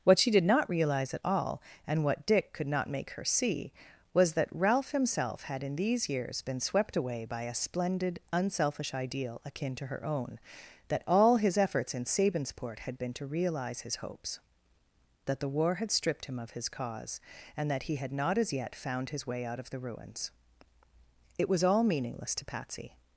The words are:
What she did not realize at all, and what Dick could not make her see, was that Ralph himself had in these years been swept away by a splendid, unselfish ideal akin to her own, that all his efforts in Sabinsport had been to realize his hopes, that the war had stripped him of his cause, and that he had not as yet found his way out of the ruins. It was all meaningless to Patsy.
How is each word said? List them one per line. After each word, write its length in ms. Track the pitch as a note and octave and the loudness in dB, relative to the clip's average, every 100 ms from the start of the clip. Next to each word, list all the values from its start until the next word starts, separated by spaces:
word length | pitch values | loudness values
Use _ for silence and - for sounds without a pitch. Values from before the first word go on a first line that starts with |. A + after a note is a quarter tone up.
What 160 | - F#3+ | 8 8
she 120 | - | 8
did 120 | G#3+ | 6
not 260 | E3+ C4 - | 6 4 2
realize 440 | E3+ D3+ C#3 C3+ | 0 2 0 -2
at 80 | - | -4
all, 380 | - F#3+ - - - - | 0 0 -2 -6 -12 -16
and 180 | - D#3+ | -2 0
what 220 | D3 - | 2 0
Dick 280 | - G#3 - | 4 2 2
could 140 | - C#3 | -6 -2
not 220 | C#3+ - | -2 -2
make 220 | C#3 - | -6 -8
her 140 | - | -6
see, 460 | - - A#3+ E3+ - - - - _ | -2 0 0 -2 -6 -14 -20 -20 _
was 200 | F3+ F3 | 4 4
that 160 | D#3+ - | 4 -2
Ralph 400 | D#3+ F#3+ B3+ C4 | 2 2 2 2
himself 520 | C#4+ B3+ - B2 - | 0 0 0 -2 -4
had 200 | - C3+ | -6 -6
in 140 | C#3 C#3+ | -4 -2
these 320 | G#3 A#3+ - | 0 0 0
years 340 | C3+ A#2 - | -2 -4 -6
been 200 | - B2+ | -6 -4
swept 360 | - F#3+ G#3+ F3 | 0 0 2 -2
away 300 | B2+ A#2+ A2+ | -2 -4 -4
by 160 | A#2 | -6
a 120 | A#2+ | -4
splendid, 680 | A#2+ - F3 F3+ F#3 F3+ F3 _ | -4 -4 -2 0 0 -2 -4 _
unselfish 600 | F3 G3 - D3 C#3+ C#3+ | 0 0 2 0 0 -6
ideal 460 | C3 C3 C#3 B2 A#2 | -4 -4 -4 -4 -6
akin 300 | C#3+ - C#3 B2+ | -12 -6 -6 -4
to 120 | C3+ | -6
her 160 | C3+ | -6
own, 340 | D3 D3 A#2+ A#2 - - - - _ | -2 -2 -4 -10 -16 -20 -20 -20 _
that 160 | D3 - | -4 4
all 300 | F#3 A3 A#3+ | 8 8 8
his 220 | G3+ F#3 | 4 4
efforts 360 | G3 C#3 - | 4 2 -2
in 100 | B2+ | -4
Sabinsport 760 | B2 - G3+ F3 C3+ - A#2+ G#2+ | -2 4 4 4 -4 -6 -8 -6
had 180 | - B2+ | -8 -6
been 140 | B2 | -6
to 120 | B2 C#3 | -6 -4
realize 560 | D#3 F3+ D#3 B2 B2 | 0 0 -2 -4 -6
his 140 | A#2 - | -8 -6
hopes, 440 | - - - - _ _ _ _ _ _ _ _ - | -8 -8 -12 -12 _ _ _ _ _ _ _ _ -4
that 140 | C3+ | -2
the 80 | C#3+ | -2
war 260 | C#3+ D#3+ | 2 2
had 160 | F3+ A3 | 0 -2
stripped 340 | - E3 - - | 0 0 -2 -6
him 120 | B2+ | -8
of 140 | A#2 | -8
his 180 | A#2+ A#2 | -8 -8
cause, 500 | - B2 A2 A#2+ - - - - - | -6 -6 -6 -10 -12 -14 -20 -12 -4
and 140 | D3+ | -2
that 140 | C3+ | -2
he 120 | - D3 | -2 -4
had 160 | C3 | -4
not 260 | C#3 D3 G3 | -2 0 2
as 140 | A3 | 0
yet 240 | C3+ A2+ - | -2 -6 -8
found 340 | C#3 B2+ C3 | -4 -2 -2
his 160 | D3 - | -4 -4
way 180 | B2 | -4
out 160 | A#2+ B2 | -4 -6
of 100 | B2 | -6
the 80 | C3 | -8
ruins. 520 | B2+ G#2+ G#2+ A2 - _ _ _ - _ _ - _ _ _ - | -6 -8 -10 -10 -10 _ _ _ -20 _ _ -20 _ _ _ -2
It 100 | F3 | 0
was 160 | F3+ | 4
all 200 | F3+ G#3 | 6 6
meaningless 500 | A#3 D3+ A#2+ - - - | 4 2 0 -6 -6 -6
to 80 | |
Patsy. 540 | C#3+ A#2 - - - - _ | -6 -8 -8 -12 -12 -16 _